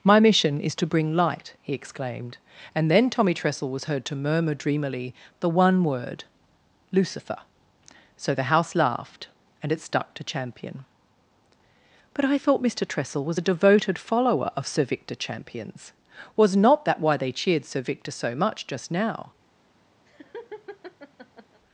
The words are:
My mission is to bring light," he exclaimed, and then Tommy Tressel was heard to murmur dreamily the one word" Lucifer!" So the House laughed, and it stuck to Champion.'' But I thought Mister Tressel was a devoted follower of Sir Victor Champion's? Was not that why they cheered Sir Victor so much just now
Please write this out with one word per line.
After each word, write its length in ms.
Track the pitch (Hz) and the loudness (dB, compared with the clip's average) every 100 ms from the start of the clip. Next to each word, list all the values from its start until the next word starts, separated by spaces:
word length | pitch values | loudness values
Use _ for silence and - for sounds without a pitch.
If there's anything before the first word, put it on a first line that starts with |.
My 160 | 196 214 | 8 8
mission 400 | 220 202 160 143 | 8 6 0 -2
is 140 | 156 - | -4 -4
to 100 | 165 | 0
bring 280 | 165 156 | 0 0
light," 380 | 165 170 127 - - | 0 0 -2 -14 -16
he 120 | - | -8
exclaimed, 680 | 139 - - 127 117 120 - _ - - | -8 -10 -10 -8 -8 -12 -14 _ -20 -8
and 160 | 160 156 | -2 4
then 220 | 180 247 | 4 4
Tommy 240 | - 196 | 2 0
Tressel 340 | 165 156 - 139 | 2 -2 -2 -6
was 140 | 135 | -6
heard 200 | - 139 | -4 -6
to 100 | - | -4
murmur 400 | 139 143 165 160 | -4 -2 0 0
dreamily 580 | 143 151 147 143 127 123 - - _ | -2 -2 -2 -4 -6 -10 -12 -20 _
the 80 | 175 | 0
one 340 | 170 185 185 | 4 4 4
word" 400 | 165 127 123 - - _ _ _ _ _ _ | 2 -2 -6 -12 -16 _ _ _ _ _ _
Lucifer!" 460 | 185 180 - - - - _ _ _ _ - _ _ | 0 0 -6 -10 -12 -12 _ _ _ _ -20 _ _
So 160 | - | -4
the 160 | 135 127 | -2 2
House 240 | 160 165 | 2 2
laughed, 540 | 170 139 120 - - - _ _ _ | 0 0 0 -10 -18 -20 _ _ _
and 100 | 143 | -6
it 80 | 165 | -6
stuck 360 | - 135 - | -2 -4 -4
to 80 | - | -14
Champion.'' 600 | - 143 127 - - 139 135 _ _ _ _ _ _ _ _ _ _ _ _ | -10 -8 -8 -10 -14 -14 -20 _ _ _ _ _ _ _ _ _ _ _ _
But 100 | - | -2
I 140 | 269 277 | 0 2
thought 240 | - 269 | 2 2
Mister 200 | 247 - | 2 -2
Tressel 400 | 190 - 135 147 | -4 -4 -4 -4
was 160 | 139 170 | -2 -2
a 120 | 170 | 0
devoted 500 | 170 202 208 196 175 | 4 6 6 2 -6
follower 540 | - 233 254 156 123 | -2 0 2 0 -2
of 140 | - - | -6 -4
Sir 160 | - | -2
Victor 320 | 135 131 - 120 | -2 -4 -6 -10
Champion's? 760 | - 113 - 117 104 - - _ _ - - - | -10 -10 -12 -12 -12 -16 -20 _ _ -20 -8 2
Was 200 | 214 196 | 4 6
not 280 | 220 294 | 6 6
that 160 | - - | 2 0
why 160 | 156 139 | 0 0
they 160 | 131 | -2
cheered 320 | - - 160 | -2 0 0
Sir 160 | - 139 | -2 -6
Victor 320 | 131 135 - | -6 -8 -10
so 240 | - 127 123 | -6 -6 -2
much 320 | 180 - - | -2 -4 -10
just 240 | 135 - | -12 -6
now 400 | 175 220 - - _ _ _ _ _ _ _ _ _ - 466 453 415 - 392 359 _ 277 _ 254 - 214 _ _ | -4 -4 -6 -14 _ _ _ _ _ _ _ _ _ -18 -18 -16 -18 -18 -20 -20 _ -20 _ -20 -20 _ _ _